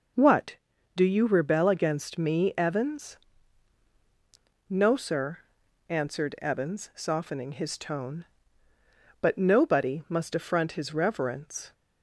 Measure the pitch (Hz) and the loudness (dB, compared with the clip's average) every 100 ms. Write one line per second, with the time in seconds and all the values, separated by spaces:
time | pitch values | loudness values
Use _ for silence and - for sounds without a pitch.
0 | _ - 277 160 - - _ _ _ - | _ 6 6 6 0 -20 _ _ _ 2
1 | 185 202 233 190 147 156 185 185 160 147 | 2 4 2 2 4 2 4 2 0 0
2 | - - 160 160 190 - 170 190 277 302 | -6 -4 0 2 0 0 0 0 -2 -6
3 | - - _ _ _ _ _ _ _ _ | -14 -20 _ _ _ _ _ _ _ _
4 | _ _ _ _ _ _ _ 190 202 269 | _ _ _ _ _ _ _ 2 2 2
5 | - 151 139 170 _ _ _ _ _ 165 | -2 -4 -4 -8 _ _ _ _ _ -4
6 | 147 - 147 - 151 131 143 208 - - | -4 -4 -6 -4 -6 -4 -4 -8 -12 -10
7 | - 156 170 143 127 143 156 - - 147 | -4 -4 -4 -8 -8 -8 -8 -8 -8 -8
8 | 127 156 - _ _ _ _ _ _ _ | -6 -10 -14 _ _ _ _ _ _ _
9 | _ _ 180 - 185 214 320 143 131 151 | _ _ -2 2 4 4 4 2 0 -6
10 | - 170 160 165 - 175 160 - 143 151 | -4 -6 -4 -6 -2 -2 -2 -4 -6 -2
11 | 185 - 127 135 151 - - _ _ _ | -2 -2 -4 -6 -12 -16 -16 _ _ _